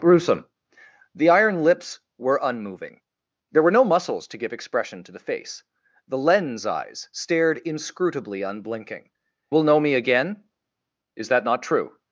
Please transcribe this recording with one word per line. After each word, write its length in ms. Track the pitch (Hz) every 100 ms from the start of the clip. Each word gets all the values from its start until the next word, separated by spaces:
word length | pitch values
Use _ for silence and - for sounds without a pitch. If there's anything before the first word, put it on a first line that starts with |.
Gruesome! 440 | 170 175 160 92 - _ _ _ - _ _
The 160 | - 160
iron 340 | 180 214 180
lips 360 | 156 180 - - _ _
were 220 | 123 139
unmoving. 600 | 139 120 101 90 76 58 _ _ _ _ _
There 100 | 156
were 160 | 160 214
no 60 |
muscles 420 | 247 170 - 98 -
to 80 | 113
give 140 | 110
expression 520 | 117 - 120 104 95
to 80 | 90
the 100 | 90
face: 420 | - 120 - - _ _ _ _ _
the 100 | 135
lens 480 | 147 202 156 113
eyes 420 | 101 80 52 - -
stared 480 | - - 165 165 151
inscrutably 760 | 165 151 151 - 180 147 110 95
unblinking. 680 | 95 104 104 113 110 107 _ _ _ _ _
Will 100 | 156
know 160 | 151 151
me 160 | 151
again? 480 | 131 123 123 160 208 _ _ _ _ _ _ _
Is 140 | - 110
that 160 | 123
not 180 | 113 120
true?" 300 | - 147 76 _ _